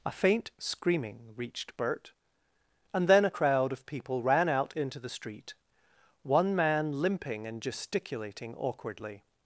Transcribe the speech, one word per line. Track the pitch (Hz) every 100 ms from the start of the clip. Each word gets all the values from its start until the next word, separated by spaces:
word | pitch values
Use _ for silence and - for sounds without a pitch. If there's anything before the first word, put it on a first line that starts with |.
A | -
faint | - 190 226 - _
screaming | - - 175 170 110 113 113
reached | 110 80 - - -
Bert, | 120 151 - _ _ _ _ _ _ _ _
and | 190 175
then | 196
a | 202
crowd | - 147 135 131
of | 131
people | - 139 - 127
ran | 120 147 175
out | 135 139 160
into | 139 131
the | 120
street, | - 117 107 - - _ _ _ _ _ _
one | 135 143 190
man | 190 156 151 156 139
limping | 180 196 143 107 110
and | 113
gesticulating | 131 - - 202 - 120 107 - 117 120
awkwardly. | 135 - 120 104 107 101 _ _